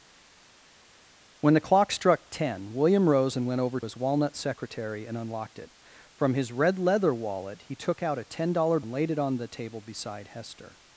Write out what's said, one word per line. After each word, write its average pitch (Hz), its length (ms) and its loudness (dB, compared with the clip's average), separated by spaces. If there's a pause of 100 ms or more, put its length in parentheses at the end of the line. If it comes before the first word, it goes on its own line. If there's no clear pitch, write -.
(1400)
When 151 140 6
the 156 60 6
clock 196 320 4
struck - 400 2
ten, 107 420 -6
William 175 340 4
rose 135 280 4
and 123 100 0
went 127 140 0
over 127 220 -2
his 113 140 -10
walnut 139 380 0
secretary 110 720 -8
and 113 100 -8
unlocked 113 400 -8
it. 90 140 -16 (460)
From 131 180 2
his 127 160 -2
red 170 300 2
leather 180 340 2
wallet 101 540 -6
he 135 80 -8
took - 260 -4
out 147 160 -2
a 110 60 -8
ten 170 280 -4
dollar 165 280 2
and 113 100 -8
laid 151 220 -2
it 147 60 0
on 135 200 0
the 120 80 -6
table 113 340 -10
beside 104 480 -10
Hester. - 520 -16 (160)